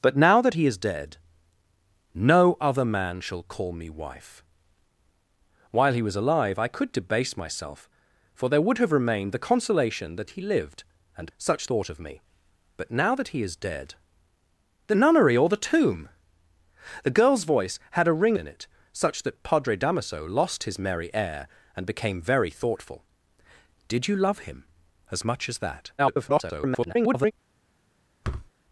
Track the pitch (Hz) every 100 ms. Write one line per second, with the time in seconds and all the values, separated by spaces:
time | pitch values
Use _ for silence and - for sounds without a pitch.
0 | - 139 165 220 247 165 147 98 104 80
1 | 73 - _ _ _ _ _ _ _ _
2 | _ 82 117 175 180 - 143 135 120 101
3 | 92 90 - 90 - - 92 85 82 78
4 | 76 65 - - _ _ _ _ _ _
5 | _ _ _ _ _ _ _ 110 139 120
6 | 107 98 123 160 107 95 120 - 269 -
7 | 90 107 127 - 82 - 76 71 - _
8 | _ _ _ - 127 147 180 233 233 151
9 | 117 107 98 123 - 247 - 185 117 -
10 | 85 87 107 - 196 175 76 - - _
11 | _ - 85 _ - - - 117 92 78
12 | 78 67 _ _ _ _ _ - - 117
13 | 185 262 233 143 101 - 98 76 67 -
14 | _ _ _ _ _ _ _ _ - 208
15 | 285 330 160 120 165 208 - 330 226 85
16 | 73 _ _ _ _ _ _ _ - -
17 | 143 127 247 262 160 135 92 - - -
18 | 170 160 214 202 104 - - _ _ -
19 | 151 - - - - 156 131 98 143 175
20 | - 78 80 110 180 - - 98 95 87
21 | 87 107 92 76 73 _ _ - 95 -
22 | 110 92 82 135 92 - 120 110 - -
23 | _ _ _ _ _ - _ _ _ 120
24 | 123 202 190 202 - 64 - _ _ _
25 | _ 92 117 127 - - 90 - - -
26 | 135 143 - 285 85 76 135 127 - 233
27 | 233 127 214 _ _ _ _ _ _ _
28 | _ _ - - - _ _